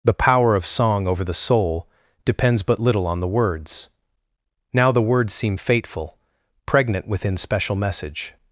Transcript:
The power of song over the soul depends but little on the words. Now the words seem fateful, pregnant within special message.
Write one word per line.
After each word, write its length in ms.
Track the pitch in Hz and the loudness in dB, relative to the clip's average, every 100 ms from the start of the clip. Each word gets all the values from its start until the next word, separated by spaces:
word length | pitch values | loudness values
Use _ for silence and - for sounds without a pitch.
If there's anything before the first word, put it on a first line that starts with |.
The 100 | 117 | 0
power 400 | - - 127 120 | 2 2 4 4
of 100 | 101 | 2
song 420 | - - 113 101 92 | 2 0 2 0 0
over 160 | 92 | -2
the 100 | 90 | -2
soul 520 | 85 - 117 90 82 - _ _ _ | -4 2 2 2 -4 -8 _ _ _
depends 400 | - - 127 117 | -4 0 2 2
but 160 | 98 117 | 0 0
little 260 | 117 107 | 2 0
on 140 | 90 87 | -2 -2
the 80 | 90 | -2
words. 640 | 110 107 80 76 - - _ _ _ _ _ _ _ _ | 0 0 -2 -6 -8 -10 _ _ _ _ _ _ _ _
Now 200 | 127 131 | 2 4
the 80 | 120 | 4
words 320 | 110 123 113 | 2 2 0
seem 240 | - 110 95 | -2 -2 -2
fateful, 640 | - 120 - - 78 _ _ _ _ _ - | 0 0 0 -10 -10 _ _ _ _ _ 0
pregnant 400 | 139 123 95 101 | 0 2 -4 -2
within 280 | 98 101 92 | -4 -2 -2
special 380 | - 101 - | -2 -2 -2
message. 600 | 98 101 - 76 76 - _ _ | -2 -2 -4 -6 -10 -14 _ _